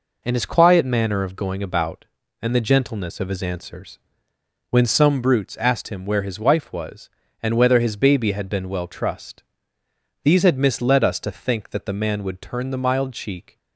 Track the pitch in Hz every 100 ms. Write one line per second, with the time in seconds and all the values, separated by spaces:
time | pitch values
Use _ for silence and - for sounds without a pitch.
0 | _ _ 123 123 - - 170 180 131 120
1 | 110 101 95 95 98 95 98 90 82 -
2 | _ _ _ _ 117 123 110 135 127 107
3 | 90 - 95 92 92 90 - 90 92 -
4 | _ _ _ _ _ _ _ 123 120 -
5 | 147 139 123 120 92 - 120 123 - 95
6 | 95 104 98 95 113 160 - 87 80 -
7 | - _ _ _ 110 117 123 123 117 104
8 | 139 139 113 98 98 101 92 92 87 -
9 | 107 90 - - _ _ _ _ _ _
10 | _ _ 147 175 180 131 135 - 123 135
11 | 123 - 104 - - 113 - 101 - 101
12 | 107 104 95 92 - 123 131 131 127 131
13 | 135 - - 90 _ _ _